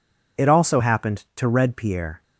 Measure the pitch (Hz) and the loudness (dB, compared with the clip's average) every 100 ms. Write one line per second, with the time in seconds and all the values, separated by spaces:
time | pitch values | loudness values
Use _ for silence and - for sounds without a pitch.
0 | _ _ _ - 139 160 165 139 117 110 | _ _ _ -2 2 4 4 0 2 0
1 | 110 104 _ - 127 120 131 - 110 90 | -2 -6 _ -4 0 2 0 -2 -6 -4
2 | 80 82 _ | -6 -12 _